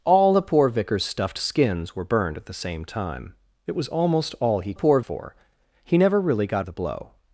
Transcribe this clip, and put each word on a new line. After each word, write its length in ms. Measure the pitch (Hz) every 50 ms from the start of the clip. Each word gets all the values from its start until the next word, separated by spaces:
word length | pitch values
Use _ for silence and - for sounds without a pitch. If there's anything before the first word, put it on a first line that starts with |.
| _
"All 300 | 165 180 190 196 196 190
the 80 | 196
poor 280 | 190 - 165 151 139 127
Vicar's 360 | 113 113 101 - 110 95 -
stuffed 320 | - - - 98 - -
skins 580 | - - - - - 139 113 90 85 82 - -
were 80 | 95 90
burned 340 | 87 117 110 95 82 78
at 100 | - -
the 60 | - 92
same 320 | - - 90 85 80 80
time. 500 | - - 113 95 87 67 64 57 - - _ _ _ _ _ _
It 80 | - -
was 120 | 180 143
almost 480 | - - 165 170 170 160 160 156 - - -
all 200 | 120 117 107 95
he 140 | 90 101
poor 280 | 95 - - 151 143 131
for. 360 | 117 - 78 - - - _ _ _ _ _ _ _ _ _ _ _
He 140 | - 170
never 220 | 170 185 196 196 208
really 260 | 185 170 123 104 104
got 220 | 101 110 98
the 100 | 92 92
blow. 400 | 85 - 90 76 53 - - - _ _ _ _